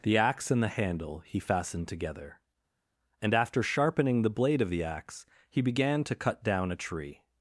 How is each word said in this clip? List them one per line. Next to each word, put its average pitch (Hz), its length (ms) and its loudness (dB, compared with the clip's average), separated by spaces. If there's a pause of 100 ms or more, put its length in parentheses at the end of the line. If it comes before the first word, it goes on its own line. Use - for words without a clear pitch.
The 107 140 4
axe 117 320 2
and 120 140 4
the 110 40 2
handle 82 520 -2
he - 200 -6
fastened 87 480 -2
together, 76 540 -8 (800)
and 107 140 2
after 117 280 2
sharpening 139 600 2
the 110 80 4
blade 127 320 2
of 92 80 2
the 87 120 0
axe 80 440 -8 (240)
he - 100 0
began 135 440 0
to - 120 -4
cut - 260 -4
down 92 300 0
a 87 40 -4
tree. 73 480 -10 (160)